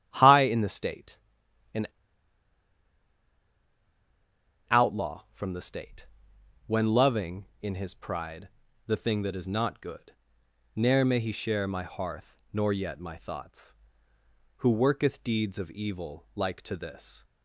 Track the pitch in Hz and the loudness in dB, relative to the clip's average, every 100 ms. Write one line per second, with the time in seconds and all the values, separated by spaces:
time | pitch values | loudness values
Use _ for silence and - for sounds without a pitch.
0 | _ - 135 143 135 113 101 - 87 - | _ 8 10 10 6 2 0 -2 -6 -8
1 | - - _ _ _ _ _ 110 107 _ | -18 -20 _ _ _ _ _ -6 -6 _
2 | _ _ _ _ _ _ _ _ _ _ | _ _ _ _ _ _ _ _ _ _
3 | _ _ _ _ _ _ _ _ _ _ | _ _ _ _ _ _ _ _ _ _
4 | _ _ _ _ _ _ _ 120 123 104 | _ _ _ _ _ _ _ 4 4 0
5 | 82 - - - 95 90 - - - - | -6 -8 -16 -8 -6 -6 -8 -12 -12 -18
6 | - - - - - _ - 110 110 113 | -20 -20 -20 -20 -20 _ -2 0 4 4
7 | 135 113 87 92 101 _ 104 95 95 - | 4 2 -4 -10 -14 _ -6 -6 -8 -10
8 | - 87 80 82 - _ _ _ - 110 | -8 -6 -6 -12 -18 _ _ _ -4 -2
9 | 117 107 98 92 87 107 113 - 90 80 | 0 0 -2 -4 -4 -2 -2 -4 -12 -12
10 | - _ _ _ _ _ _ - 120 135 | -18 _ _ _ _ _ _ 0 2 4
11 | 131 123 110 101 - 104 98 92 87 - | 4 2 -2 -4 -2 -2 -2 -4 -6 -6
12 | 90 78 - - _ 104 104 98 92 71 | -6 -8 -16 -20 _ -2 0 0 -4 -6
13 | 85 80 - 76 - - - _ - _ | -10 -10 -10 -10 -10 -20 -20 _ -20 _
14 | _ _ _ _ _ _ 127 110 131 143 | _ _ _ _ _ _ 2 4 2 2
15 | 143 - - 113 107 92 90 101 104 92 | 0 0 -2 0 0 -4 -8 -6 -6 -6
16 | 82 76 _ - 95 92 - 90 82 65 | -8 -10 _ -4 -4 -4 -8 -8 -8 -12
17 | - - - _ | -14 -14 -18 _